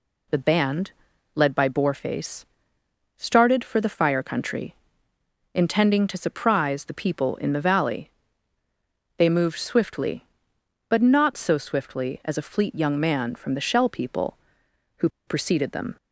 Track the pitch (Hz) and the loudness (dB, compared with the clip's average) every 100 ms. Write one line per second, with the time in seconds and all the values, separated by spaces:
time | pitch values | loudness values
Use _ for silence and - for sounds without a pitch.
0 | _ _ _ 147 - 170 135 147 196 _ | _ _ _ -2 2 2 0 -2 -6 _
1 | _ _ _ - 147 139 139 131 143 139 | _ _ _ 2 2 2 0 2 0 -2
2 | 123 107 - - - _ _ _ _ _ | -6 -6 -8 -12 -16 _ _ _ _ _
3 | _ _ - 233 240 254 - 220 208 - | _ _ 2 4 6 2 0 -2 -2 0
4 | 156 135 - 120 - - - _ _ _ | 0 0 -2 -6 -4 -8 -10 _ _ _
5 | _ _ _ _ _ 185 175 202 214 202 | _ _ _ _ _ 0 0 2 2 2
6 | 202 180 - - 233 202 143 139 - 151 | 0 -2 -6 0 2 2 0 -2 -6 -4
7 | 190 - 131 - 147 147 170 190 131 - | -4 0 -2 0 -2 0 2 2 0 -4
8 | - _ _ _ _ _ _ _ _ _ | -10 _ _ _ _ _ _ _ _ _
9 | _ - 170 170 170 - - 240 208 - | _ 2 2 4 0 -4 0 0 0 -4
10 | 135 - _ _ _ _ _ _ _ 220 | -6 -6 _ _ _ _ _ _ _ 2
11 | 247 285 294 - - 151 - 139 - - | 4 4 2 -2 0 0 0 -4 -4 -6
12 | 127 139 - 151 - - 208 156 151 143 | -6 -6 -6 -6 -4 -2 -2 0 -2 0
13 | 160 143 120 123 - 135 - 240 254 - | 0 0 -2 -6 -6 -4 0 2 0 -2
14 | 123 - - _ _ _ _ _ _ _ | -6 -4 -6 _ _ _ _ _ _ _
15 | 165 _ _ 151 - 165 139 - - - | -2 _ _ -4 0 0 -2 -4 -10 -12
16 | _ | _